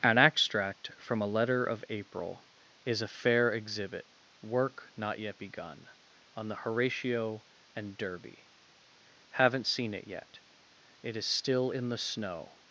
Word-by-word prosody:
An 120 -2 +8
extract 110 -8 +6
from 120 -3 -2
a 105 - 0
letter 120 +4 +3
of 115 -3 -3
April 105 -2 -8 0.4
is 115 -2 0
a - - -4
fair 120 +3 +4
exhibit: 105 -3 -5 0.3
Work 125 +4 -1
not 105 -1 -4
yet 105 -2 -7
begun 100 - -12 0.5
on 110 -1 -7
the 105 - -5
"Horatio 115 -2 -1 0.3
and 105 -3 -9
Derby" 90 -2 -8 0.8
haven't 130 -2 +4
seen 115 -5 +1
it - - -8
yet. - - -12 0.6
It 115 -1 -6
is 110 - -2
still 130 -1 +2
in 125 -2 -3
the 120 - -2
snow. - - -5
115 Hz, 140 wpm, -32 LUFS, 105-125 Hz, 0.8 s, An